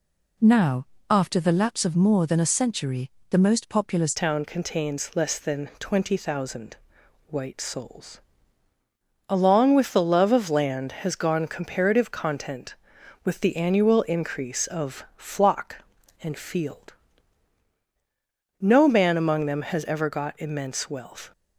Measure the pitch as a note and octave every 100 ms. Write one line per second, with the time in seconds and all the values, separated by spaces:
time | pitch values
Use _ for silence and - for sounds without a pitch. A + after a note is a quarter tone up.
0 | _ _ _ _ A3 A#3+ D#3+ B2+ - -
1 | _ G#3 F3 F#3 E3+ E3+ A3 - F#3 E3+
2 | G3 G#3 D#3+ E3 E3 - B3+ - C#3 B2+
3 | C3 _ _ F#3 F#3+ A3+ - G#3+ G#3 F3
4 | D#3+ - E3 D3+ D3 F3 - E3+ D3+ C#3+
5 | - E3+ D#3+ - - C#3+ C#3+ - - G3
6 | F#3+ F#3+ - C#3+ C3 A#2+ G#2+ - _ _
7 | _ _ _ D3+ C3 - - C3+ A#2 -
8 | - - _ _ _ _ _ _ _ _
9 | _ _ - F#3+ F#3+ G3+ C4 C#4 B3 G3
10 | E3+ F3 G3+ B3+ F#3 D3 C#3+ C3 C3 -
11 | F#3+ - E3 D#3+ D#3+ - F3 - F#3 A3
12 | A3+ - D#3+ C#3+ - C3 - - _ _
13 | - - - - F#3+ - F3 G3 G#3+ A3+
14 | - E3+ D#3 - B2+ - - E3+ C#3 -
15 | - _ - - G3+ - - - _ _
16 | _ _ E3 D3 - F3+ D3 - - _
17 | _ _ _ _ _ _ _ _ _ _
18 | _ _ _ _ _ _ G3 B3+ D#4 A3+
19 | F3+ E3+ D#3+ D#3 D3 D3 - E3 D3 D3+
20 | D#3 D3 D3 - D3+ D3 C3+ - - C#3
21 | A#2 - - _ _